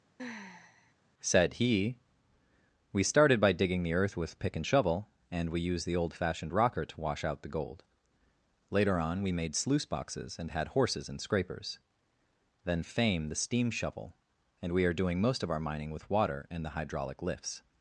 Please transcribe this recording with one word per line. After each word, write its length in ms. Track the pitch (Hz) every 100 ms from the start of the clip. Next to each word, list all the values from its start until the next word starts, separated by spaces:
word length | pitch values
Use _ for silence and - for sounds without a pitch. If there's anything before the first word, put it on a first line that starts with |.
| _ _ 247 220 196 180 - _ _ _ _ _
Said 340 | - 95 85
he: 420 | - 120 104 101 127 _ _ _ _ _ _ _ _ _
"We 100 | 101
started 380 | 92 147 151 120
by 120 | 101
digging 300 | 87 95 90
the 120 | 85
earth 220 | 85 98 -
with 220 | 82 -
pick 160 | 95
and 120 | - -
shovel, 420 | 139 95 85 104 _ _
and 180 | 87 82
we 120 | 85
used 260 | 87 87 85
the 100 | 87
old 160 | 85
fashioned 400 | - 85 82 80
rocker 320 | 90 120 87
to 160 | 76 -
wash 240 | 78 73
out 180 | 80 73
the 60 | 73
gold. 340 | 80 69 - _ _ _ _ _ _ _ _ _
Later 300 | 98 101 90
on, 240 | 80 92
we 100 | 98
made 220 | 87 82
sluice 320 | - - 147 -
boxes 520 | 73 67 - 64 -
and 120 | 82
had 180 | 78 73
horses 400 | 135 120 76 69
and 120 | 69
scrapers. 580 | - 104 90 - - - _ _ _ _ _ _ _ _
Then 180 | 87 85
fame 460 | - - 117 87 76
the 60 |
steam 360 | 73 - 123 120
shovel, 460 | 110 78 - - - _ _ _ _
and 120 | 87
we 120 | 90
are 80 | 90
doing 280 | 85 90 87
most 220 | 110 127
of 80 | 87
our 100 | 78
mining 300 | 78 76 76
with 180 | 80 -
water 360 | 101 95 69 -
and 140 | 85
the 60 | 78
hydraulic 520 | 78 71 76 67 69
lifts. 400 | 90 73 - - _ _